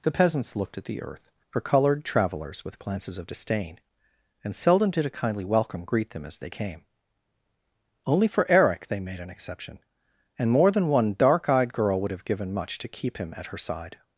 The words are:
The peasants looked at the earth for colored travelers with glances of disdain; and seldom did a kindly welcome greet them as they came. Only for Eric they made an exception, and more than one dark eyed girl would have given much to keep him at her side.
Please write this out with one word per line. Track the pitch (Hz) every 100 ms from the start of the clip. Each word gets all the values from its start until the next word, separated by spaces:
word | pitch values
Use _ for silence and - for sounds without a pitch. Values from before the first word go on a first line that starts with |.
The | 156
peasants | - 180 156 117
looked | 104 98 -
at |
the | - 110
earth | 73 73 _ _ _
for | 131
colored | - 135 143 143
travelers | - 117 92 76 73 -
with | - -
glances | - 98 - 90
of | 87
disdain; | - - 107 85 85 _ _ _ _ _ _
and | 110
seldom | - - 185 208
did | 170
a | 147
kindly | - 117 104
welcome | 92 110 110 87
greet | 90 117 110
them | 82
as | 73 -
they | 80
came. | - 104 82 _ _ _ _ _ _ _ _ _ _ _ _
Only | - 160 220
for | - -
Eric | 180 135 85 -
they | 101
made | 92 90
an | 87
exception, | 92 - 90 - 78 _ _ _ _ _ -
and | 117
more | 127 190
than | 202 170
one | 143 107
dark | 98 131 165 -
eyed | 131 123
girl | - 104 95
would | 101
have | 92
given | - 104 95
much | 98 - -
to | -
keep | - 127 -
him | 85
at | - 90
her | -
side. | - 82 82 - _